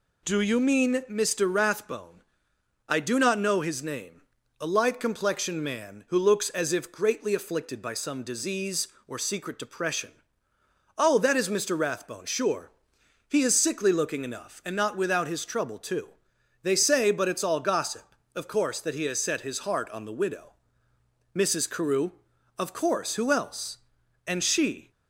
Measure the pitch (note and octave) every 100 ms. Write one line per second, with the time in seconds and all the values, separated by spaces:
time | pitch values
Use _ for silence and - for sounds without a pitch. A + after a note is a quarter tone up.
0 | _ _ - G3+ G#3 A#3 C4 C4+ B3+ B3+
1 | B3+ G#3 G#3+ - F#3+ F#3+ G#3+ G3+ - A#2+
2 | E2+ F2 _ _ _ _ _ _ - D#3
3 | D3 B3+ B3+ G#3+ G#3 G3+ D#3+ C3+ D#3 C#3
4 | F2+ E2+ _ _ _ _ D#3 G3+ A#3+ B3
5 | A#3 G#3 G3 G3 - E3+ D3 A#2+ G2+ G2+
6 | - F3+ G3 G#3 - F3+ D#3+ F3 - -
7 | G#3+ A3+ - G3+ - D#3+ - A2+ A#2 A2+
8 | - C3+ A#2+ A#2 D#3 F#3+ G3 F#3 - _
9 | - D#3+ - G3+ - - - - E3 -
10 | A#2 _ _ _ _ _ _ _ _ -
11 | D#4 B3+ B3 C4+ F#3 G3+ - E3 D3+ A#2+
12 | - G#2 F#2 - A#3+ G#2 E2 _ _ _
13 | _ _ _ D4 B3+ - F3 - G3 E3
14 | D#3 D3 B2+ A2 - - F3+ F#3+ G#3 F#3
15 | F#3 F3+ D#3 E3 - - B2+ G#2 - F3
16 | - _ _ _ _ _ F3+ F#3+ - C#4+
17 | G#3+ F3+ F#3 F3 F#3 D#3 C#3+ F3+ - -
18 | - _ _ D3 - G#3 D#3 A#2+ D#3+ C#3
19 | D3 B2+ - C3+ C3+ B2+ G3 E3+ A#2 A2
20 | G#2+ A2+ F#3+ F#2 - _ _ _ _ _
21 | _ _ _ F3 F#3+ E3 - - D#3 C#3
22 | F3 - _ _ _ - F#3 - E4+ F#3+
23 | - - A#3+ C#4 C3 - - - _ _
24 | _ _ - F3+ - - C4+ D#2+ - _